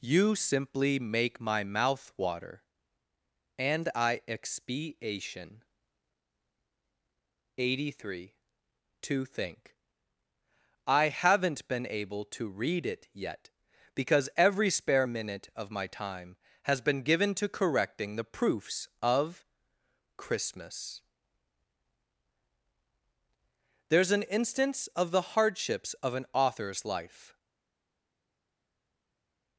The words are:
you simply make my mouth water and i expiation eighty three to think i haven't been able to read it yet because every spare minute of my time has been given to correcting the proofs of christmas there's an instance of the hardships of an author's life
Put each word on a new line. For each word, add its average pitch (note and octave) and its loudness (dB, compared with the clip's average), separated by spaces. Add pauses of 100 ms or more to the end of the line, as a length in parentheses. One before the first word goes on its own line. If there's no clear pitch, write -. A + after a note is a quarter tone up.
you F#3 4
simply C#3 0
make A#2 0
my G#2+ 0
mouth A2+ 0
water F2 -4 (960)
and D3+ 0
i A#2 2
expiation A2+ -8 (2000)
eighty C3 -2
three F#2 -8 (680)
to C3+ -2
think - -8 (1120)
i D3 6
haven't F3+ 2
been B2 -2
able G#2 -6
to - -8
read B2+ -2
it F#2+ -8
yet F#2 -10 (440)
because C#3 2
every G3 4
spare C3+ 2
minute A2 -6
of G#2 -8
my G2 -4
time F#2 -10 (260)
has C#3 0
been C#3 0
given E3+ 2
to G#3 -2
correcting G#2+ 0
the A2+ -4
proofs - -2 (160)
of C#3+ 2 (720)
christmas - -8 (2750)
there's F3 6
an G3+ 2
instance A#3+ 0
of E3+ 0
the F3 0
hardships - 0
of B2+ -4
an C3 -4
author's A#2 0
life F2+ -8 (2250)